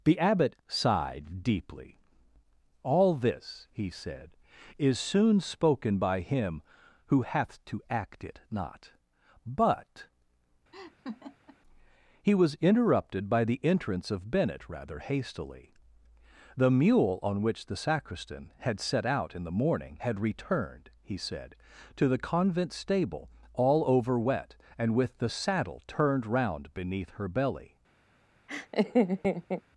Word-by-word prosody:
The 155 +3 +6
Abbot 190 +2 +3
sighed 75 +8 -1
deeply. 75 - -4 0.8
"All 185 +2 +5
this," 125 -6 -3
he 100 -4 -6
said, - - -12 0.4
"is 135 -4 +3
soon 205 - +4
spoken 135 - +1
by 95 0 0
him 90 - -3 0.5
who 135 -3 +4
hath - - -3
to - - -8
act - - -5
it - - -13
not; - - -8 0.5
but" 120 +3 0 2.1
He 205 - +4
was 175 -7 +5
interrupted 185 - +3
by 115 0 +3
the 120 +3 -2
entrance 145 - 0
of 105 +2 -6
Bennet - - -1
rather - - -11
hastily. 140 -2 -7 0.8
"The 130 0 +5
mule 140 - +5
on 100 0 -1
which 110 0 -2
the - - -7
Sacristan 150 - -4
had - - -3
set - - 0
out - - -1
in 90 - -9
the 85 +3 -5
morning 160 +8 -1
had 120 -5 -3
returned," 110 - -4
he - - -8
said, - - -8 0.4
"to 145 - +3
the 130 0 +1
convent 180 0 0
stable 185 - -3 0.2
all 140 +5 +4
over 130 -1 +3
wet, 135 +4 -2 0.2
and 115 -1 +1
with 130 0 0
the 120 -2 -1
saddle 190 - -2
turned 140 -7 +1
round 105 - -1
beneath 90 0 -6
her 100 +1 -7
belly." 125 - -3
125 Hz, 125 wpm, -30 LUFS, 100-155 Hz, 2.1 s, The